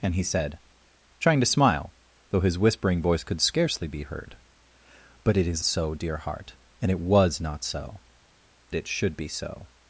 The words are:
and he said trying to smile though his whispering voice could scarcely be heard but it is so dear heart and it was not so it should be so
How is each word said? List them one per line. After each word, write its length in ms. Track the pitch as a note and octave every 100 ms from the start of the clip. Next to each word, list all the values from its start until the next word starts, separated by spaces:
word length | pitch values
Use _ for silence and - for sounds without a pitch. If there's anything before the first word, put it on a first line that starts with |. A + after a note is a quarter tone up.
and 140 | G2
he 80 | F2+
said 360 | F2+ E2+ D2 - - _ _ _ _ _
trying 200 | E3+ D3
to 60 |
smile 480 | B2 - C3+ D2 D#2 _ _ _ _
though 100 | G2
his 180 | F#2 E2+
whispering 420 | A2 - G2 F2
voice 220 | E2+ E2+
could 180 | - E2+
scarcely 460 | - D#3 E3 - E2
be 160 | D2
heard 340 | C#2+ - - - _ _ _ _ _ - - _
but 140 | - G2
it 100 | F2
is 180 | E2
so 300 | - - D#2+
dear 240 | D#2 E2+ D#2
heart 360 | - D2 - - _ _
and 100 | F#2+
it 80 | F#2
was 400 | F2 G2+ F#2 D#2+
not 240 | D#2+ D2+
so 360 | - D#2 - G#2 _ _ _ _ _ _ _
it 120 | E2+ -
should 300 | - G2+ D#2
be 120 | D2+
so 380 | - - - - _